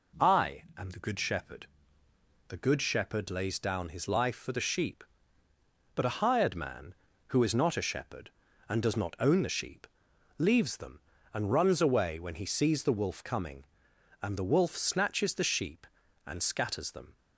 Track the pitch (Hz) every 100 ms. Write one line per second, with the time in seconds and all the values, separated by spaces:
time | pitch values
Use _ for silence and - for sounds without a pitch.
0 | _ 82 175 190 85 69 - - 95 -
1 | - 101 - 92 - 71 - _ _ _
2 | _ _ _ _ _ 92 131 143 - 117
3 | 98 107 95 92 95 - 101 92 85 85
4 | - 104 123 - - 123 - - 139 -
5 | - _ _ _ _ _ _ _ _ -
6 | 127 - 220 254 160 95 69 62 - -
7 | _ _ _ 131 113 117 139 - - 73
8 | - - - _ _ _ - 110 110 107
9 | 85 - 127 185 120 - - - - _
10 | _ _ _ - 170 240 143 - 67 64
11 | _ _ _ 110 104 135 190 180 156 123
12 | 87 80 87 82 98 - 151 151 - 104
13 | 98 - - 117 82 67 - _ _ _
14 | _ _ 101 98 95 160 175 - - -
15 | 202 - 202 - 175 - 87 80 - _
16 | _ _ - 87 - - 123 - - -
17 | 60 _ _